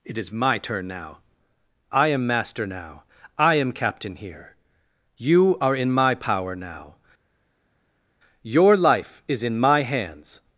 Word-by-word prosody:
"It 120 - -13
is 105 -5 -8
my 130 +4 0
turn 100 -5 -7
now! 90 -5 -13 0.7
I 140 +3 +3
am 140 -5 -1
master 115 -2 -3
now! 80 -6 -13 0.3
I 155 +2 +4
am 135 -4 0
captain - - -6
here! - - -17 0.6
You 180 +8 +3
are 135 0 +1
in 130 -1 -2
my 130 0 +3
power 95 -4 -4
now! 90 -2 -15 1.5
Your 170 - +5
life 165 -4 +1
is 130 -5 -3
in 115 -1 -3
my 145 +3 +4
hands!" 105 - -7
120 Hz, 140 wpm, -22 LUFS, 95-140 Hz, 1.5 s, Your